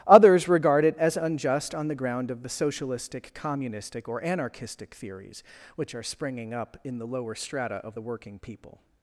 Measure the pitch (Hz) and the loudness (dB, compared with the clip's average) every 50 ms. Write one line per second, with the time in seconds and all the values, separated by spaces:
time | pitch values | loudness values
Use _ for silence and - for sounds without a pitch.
0 | _ - 196 220 214 202 185 175 156 170 175 165 151 156 143 147 151 160 151 - | _ 10 10 12 12 10 8 8 6 4 2 4 4 4 4 6 4 2 2 2
1 | 160 165 160 165 165 160 165 139 147 135 131 147 - - - 160 151 151 147 131 | 0 0 0 0 -2 -2 -4 -2 -2 -2 -2 -2 -2 -6 -8 -6 -4 -6 -4 -4
2 | 131 123 120 127 127 120 127 117 127 123 - - 147 147 139 - 147 131 127 117 | -4 -4 -4 -4 -4 -6 -8 -10 -10 -12 -6 -2 -2 -4 -2 -4 -6 -6 -6 -8
3 | - - - 127 - - _ - - 151 143 139 135 123 107 104 101 - - 117 | -8 -12 -12 -14 -14 -16 _ -10 -8 -6 -6 -4 -6 -6 -8 -10 -12 -10 -12 -12
4 | - - 117 120 - 165 185 175 135 117 - - 123 110 - - 104 _ - - | -10 -8 -8 -6 -4 -4 -4 -4 -4 -8 -8 -12 -14 -14 -14 -16 -16 _ -16 -16
5 | - 101 95 95 98 92 85 - _ - - - - - _ - 147 - - 120 | -14 -12 -12 -14 -16 -18 -20 -20 _ -20 -20 -20 -20 -18 _ -10 -10 -8 -8 -12
6 | 110 - - _ 156 139 131 120 113 110 120 120 110 _ - - _ 135 123 120 | -10 -12 -10 _ -8 -8 -8 -8 -10 -8 -8 -8 -8 _ -12 -16 _ -10 -10 -10
7 | 113 117 127 127 123 113 107 - - - - 139 123 110 104 98 - 110 107 117 | -8 -8 -8 -8 -8 -8 -10 -10 -12 -8 -6 -6 -6 -6 -6 -8 -10 -12 -14 -12
8 | 110 120 117 107 - 101 101 98 - 120 107 - - - - _ _ _ _ _ | -10 -10 -10 -12 -12 -18 -20 -18 -16 -16 -16 -16 -18 -20 -20 _ _ _ _ _